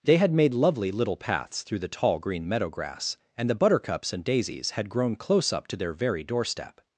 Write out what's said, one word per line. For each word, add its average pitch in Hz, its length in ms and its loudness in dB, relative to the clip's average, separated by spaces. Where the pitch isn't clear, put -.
They 151 140 8
had 180 160 4
made 151 220 4
lovely 123 360 2
little 104 260 0
paths - 440 -4
through - 160 -6
the 87 100 -4
tall 92 300 2
green 85 300 -4
meadow 98 240 0
grass, 71 460 -8
and 120 100 -2
the 120 80 2
buttercups 131 600 2
and 92 100 -6
daisies 123 480 -2
had 104 180 -6
grown 120 280 -2
close - 340 0
up - 160 -4
to 107 100 -8
their 90 160 -4
very 85 300 -2
doorstep. 117 560 -6